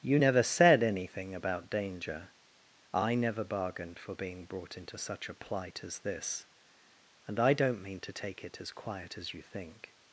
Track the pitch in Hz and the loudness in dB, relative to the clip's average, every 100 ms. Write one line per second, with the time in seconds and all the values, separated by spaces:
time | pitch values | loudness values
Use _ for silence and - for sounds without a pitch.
0 | 131 135 139 127 117 - 175 135 113 98 | 4 6 8 8 4 8 10 10 6 0
1 | 92 - 95 92 95 90 90 107 98 90 | -4 -8 -8 -4 -4 -4 -2 -2 -2 -6
2 | 82 78 92 _ _ _ _ _ _ 90 | -8 -10 -12 _ _ _ _ _ _ 0
3 | 110 120 117 107 98 101 92 - 87 87 | 2 2 0 -2 -4 -2 -4 -6 -12 -12
4 | - 95 92 90 85 95 85 - 87 92 | -12 -8 -8 -10 -10 -10 -10 -14 -12 -10
5 | - 98 - 98 - 101 92 - 101 - | -8 -8 -10 -14 -8 -6 -6 -12 -12 -8
6 | 104 85 - - - _ _ _ - - | -6 -6 -6 -8 -12 _ _ _ -20 -20
7 | _ _ - 110 123 143 135 113 98 95 | _ _ -6 2 4 4 2 0 -8 -10
8 | - - 101 92 92 - - - - 98 | -10 -10 -10 -10 -14 -12 -12 -10 -10 -10
9 | 87 - 87 85 - 101 85 80 - _ | -10 -10 -10 -12 -12 -10 -10 -14 -20 _
10 | _ | _